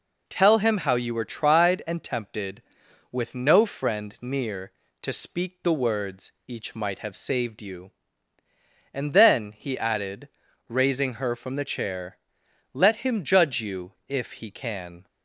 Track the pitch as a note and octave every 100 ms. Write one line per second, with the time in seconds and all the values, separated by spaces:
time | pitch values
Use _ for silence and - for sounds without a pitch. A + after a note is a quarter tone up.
0 | _ _ _ - G3 A3 A3 G#3 D3+ B2
1 | A#2+ A2+ A2+ - D3+ D#3+ F3 F3+ - E3+
2 | - A#2+ G#2 G#2+ G2 G2 _ _ _ _
3 | _ B2+ A#2 B2 C3 F3+ A3+ - C3 G#2+
4 | G#2 - B2 C#3 A#2 G2 F#2+ _ _ _
5 | - - - F3 F3+ _ F3 D#3 A#2+ G#2+
6 | G2 F#2+ - _ - A#2 - A2 G#2 G2
7 | G#2+ - - B2+ A#2+ G#2+ G2+ F2+ F#2 _
8 | _ _ _ _ _ _ _ _ _ C#3
9 | D3 D#3+ A3 C3 G#2 - C#3 C3 A2+ A2
10 | G2 G#2 C#3 _ _ _ _ A#2+ C3+ C3
11 | C3+ A#2 C3 A#2+ B2+ C#3 C#3 - G#2 F#2
12 | F2+ _ _ _ _ _ _ B2+ F#3+ A3
13 | C4 A3+ C#3+ F#3+ D#3+ - G#2+ F#2 F2+ _
14 | _ C3+ A#2 - A2 - B2+ G2+ F2 F2
15 | F#2+ _